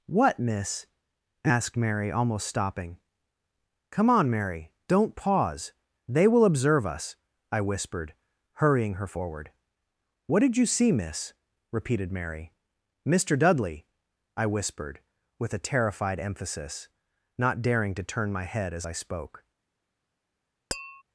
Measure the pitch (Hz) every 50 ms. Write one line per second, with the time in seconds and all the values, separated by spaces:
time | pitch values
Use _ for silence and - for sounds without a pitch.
0 | _ - 147 202 269 262 - - 120 120 110 101 98 - - - - _ _ _
1 | _ _ _ _ _ _ _ _ - - 123 120 - - - 120 113 110 107 104
2 | 104 104 76 113 120 120 110 101 - - - 120 101 98 - - 90 85 87 _
3 | _ _ _ _ _ _ _ _ _ _ _ _ _ _ _ _ _ _ - -
4 | 214 240 247 220 160 127 117 107 104 95 85 80 78 - _ _ _ - 175 196
5 | 220 - - - - 196 196 180 123 87 73 71 - - _ _ _ _ _ _
6 | _ - 120 156 185 220 233 240 226 202 160 131 123 147 156 147 104 85 71 71
7 | - - - _ _ _ _ _ _ _ 117 110 101 98 101 92 - - - 90
8 | 82 80 - _ _ _ _ _ _ _ _ - 156 151 139 127 113 104 95 90
9 | 101 92 - 85 90 85 78 76 76 - _ _ _ _ _ _ _ _ _ _
10 | _ _ _ _ _ - 147 202 269 269 220 247 247 - - - 240 240 170 110
11 | 85 80 80 - - - _ _ _ _ _ _ _ _ - 110 - - 123 98
12 | 95 90 92 90 87 85 80 80 80 82 _ _ _ _ _ _ _ _ _ _
13 | _ 131 165 185 - - 160 131 151 175 190 135 104 87 78 76 _ _ _ _
14 | _ _ _ _ _ _ _ 104 110 107 104 104 95 - - - 76 71 - -
15 | _ _ _ _ _ _ _ _ 120 110 - 98 - - 147 131 117 107 - -
16 | 107 95 95 85 78 101 95 - 95 87 - 85 73 71 - - - _ _ _
17 | _ _ _ _ _ _ _ - 123 127 104 104 117 127 120 117 107 101 92 101
18 | 90 - - 117 107 101 101 95 90 87 - 113 98 90 85 85 82 85 85 -
19 | - _ 95 85 71 - - - _ _ _ _ _ _ _ _ _ _ _ _
20 | _ _ _ _ _ _ _ _ _ _ _ _ _ _ - 1047 1077 1077 1077 1077
21 | _ _